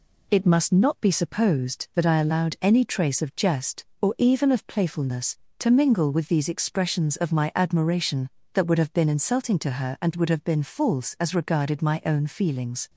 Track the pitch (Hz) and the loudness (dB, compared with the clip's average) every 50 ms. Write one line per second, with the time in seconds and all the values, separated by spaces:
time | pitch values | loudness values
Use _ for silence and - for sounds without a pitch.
0 | _ _ _ _ _ _ 214 190 190 180 170 170 - - 185 180 226 277 - _ | _ _ _ _ _ _ 0 4 4 4 4 4 2 4 4 4 4 2 0 _
1 | - 196 170 - 175 - - - 226 208 156 131 127 127 - _ - _ _ 175 | 0 0 0 0 -4 -4 -2 0 2 2 2 0 -2 -4 -6 _ -14 _ _ 0
2 | 160 170 160 156 151 151 160 160 165 160 - _ - 196 220 254 247 - - - | 2 2 2 2 2 0 0 0 -2 -2 -4 _ 2 2 4 4 2 0 -2 -2
3 | 175 143 131 - 160 139 _ - - 185 151 131 131 - - - - _ - _ | -2 -2 0 -2 -4 -6 _ -2 0 0 0 0 -4 -8 -10 -10 -18 _ -6 _
4 | - 190 - - 240 247 262 247 285 277 262 220 _ - - 214 190 160 - 156 | -2 -2 0 2 2 2 2 2 2 2 2 0 _ -4 -2 -2 -2 -2 -2 -4
5 | 139 131 127 123 123 - - _ - - _ _ - 233 247 262 294 285 233 190 | -4 -4 -4 -4 -6 -6 -8 _ -18 -20 _ _ 2 4 4 4 4 4 2 2
6 | 156 143 135 165 156 - 170 156 143 160 165 - - - _ 190 185 175 - 180 | 2 2 0 -2 0 0 0 0 0 -2 -4 -4 -6 -4 _ -2 -2 -2 -2 -2
7 | 160 151 - - 175 160 165 156 151 156 _ - 180 175 - 165 156 165 175 175 | 0 -2 0 -2 -2 0 0 0 0 0 _ -2 0 2 2 0 2 0 0 -2
8 | - - 143 135 131 131 _ - _ _ _ 196 170 165 165 151 160 147 _ 170 | -2 -4 -4 -4 -6 -6 _ -20 _ _ _ -2 2 2 2 2 2 0 _ 0
9 | 160 151 151 147 - - 247 262 - - 214 156 - 143 127 131 131 127 131 - | 2 2 2 0 0 0 -2 -2 0 -2 -2 -2 -2 -4 -4 -4 -6 -6 -6 -4
10 | - 165 - 170 170 156 165 156 _ 180 160 151 143 - - - 302 254 156 131 | -4 -4 -2 -2 -2 0 -2 -2 _ -2 -2 -2 -2 -4 -4 -2 -2 0 0 -2
11 | 120 - - _ 170 151 180 180 - - 170 147 143 135 151 147 165 151 156 160 | -4 -8 -6 _ -4 -2 -2 -4 -2 -2 -2 -2 0 -2 -4 -2 -2 -2 -2 -2
12 | - 160 156 147 147 151 - - 202 165 135 127 123 120 120 - - - _ | -2 -2 0 0 -2 -4 -4 -2 -2 -2 -2 -4 -6 -6 -8 -8 -10 -10 _